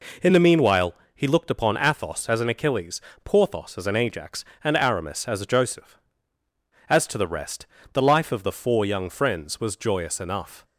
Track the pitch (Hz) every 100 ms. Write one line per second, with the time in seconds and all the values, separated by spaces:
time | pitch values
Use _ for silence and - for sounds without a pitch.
0 | - - 180 180 175 165 113 95 90 -
1 | _ _ 135 165 - 117 113 104 143 151
2 | - - - 113 117 117 151 117 85 -
3 | - - - 202 196 82 - - 95 107
4 | 120 - 76 - - _ 151 151 131 98
5 | 78 - - 104 101 127 123 - _ _
6 | _ _ _ _ _ _ _ _ _ 156
7 | - 110 90 80 69 - - _ - 139
8 | 135 151 160 113 95 - 127 117 101 101
9 | 90 - 139 87 76 - 113 - 113 95
10 | 82 - 90 98 87 - _